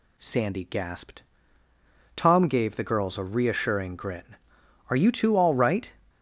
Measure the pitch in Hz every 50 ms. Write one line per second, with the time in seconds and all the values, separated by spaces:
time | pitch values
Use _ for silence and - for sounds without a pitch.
0 | _ _ _ _ - - - 123 110 101 92 95 92 _ - 104 90 87 87 -
1 | - - - - - _ _ _ _ _ _ _ _ _ _ _ _ _ _ _
2 | _ _ _ - - 170 175 180 185 147 135 123 113 107 - - 104 - 117 107
3 | 98 92 92 107 95 92 104 120 123 117 104 - - 120 104 101 95 92 90 87
4 | - 98 90 85 - - - _ _ _ _ _ _ _ _ _ _ - 127 131
5 | 170 233 240 - - 220 214 190 180 170 143 123 123 123 170 226 - - - _
6 | _ _ _ _